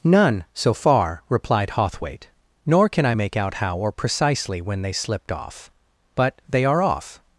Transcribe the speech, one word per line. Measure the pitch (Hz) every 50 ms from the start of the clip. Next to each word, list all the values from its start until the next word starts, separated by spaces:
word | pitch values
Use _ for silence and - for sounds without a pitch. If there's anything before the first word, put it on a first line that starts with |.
| -
"None, | 160 180 202 208 151 110 95 85 _ _
so | - - 123 107
far," | - - 156 139 117 92 82 85 - _ _
replied | 127 110 - - 123 104 101 95
Hawthwaite. | - - 107 92 - - - - - - - _ _ _ _ _ _ _ _
"Nor | 147 160 180 208 208
can | - - 143
I | 123
make | 117 107 104 98 -
out | 110 101 98 -
how | - 104 92 87
or | 90 104 107
precisely | - - - - - - 156 143 143 - - - 95 87
when | 85 98 101 95
they | 95 98 92
slipped | - - - 107 95 _ -
off. | 110 - 120 - - - - - _ _ _ _ _ _ _ _ _
But | - 127 131 _ _ _
they | - - 127 131
are | 135 143 165
off. | 190 185 - - - - - - _ _ _